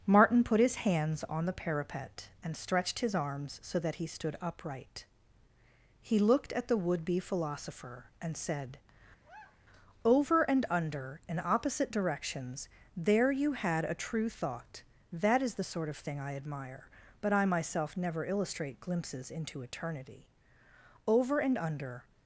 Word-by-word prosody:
Martin 220 +4 +9
put 220 -2 +3
his 250 +2 +6
hands 155 -7 +1
on 160 +2 -3
the 185 - -1
parapet 145 - -5
and 160 -2 -6
stretched 180 -1 0
his 235 -4 0
arms 145 -4 -3
so 180 - -2
that 160 -3 -2
he 165 - -4
stood 160 -2 -5
upright. 170 -2 -8 0.9
He 220 -3 +2
looked 245 +7 +5
at 245 0 -3
the 240 - +4
would 175 -3 0
be 180 +1 +1
philosopher 145 -8 -6 0.2
and 165 -3 -5
said," 140 -5 -5 1.3
Over 285 +7 +6
and 270 -5 +3
under 150 -4 -3
in 170 +1 -3
opposite 255 +9 +1
directions: 145 - -3 0.3
there 210 +8 +5
you 285 +1 +1
had 165 -9 0
a 165 - -2
true 225 +6 -2
thought; - - -7 0.3
that 210 +9 +3
is 245 -6 -1
the 195 - -3
sort 165 -3 -5
of 150 - -6
thing 145 -2 -7
I 140 0 -6
admire, 140 -2 -10 0.3
but 205 0 +1
I 200 -1 +5
myself 165 -3 -1
never 170 -3 -2
illustrate 170 - -3
glimpses 170 -7 -5
into 155 -3 -7
eternity. 140 +2 -9 0.8
Over 255 +6 +5
and 270 -3 +3
under 140 - -5
170 Hz, 150 wpm, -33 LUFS, 150-220 Hz, 1.3 s, Martin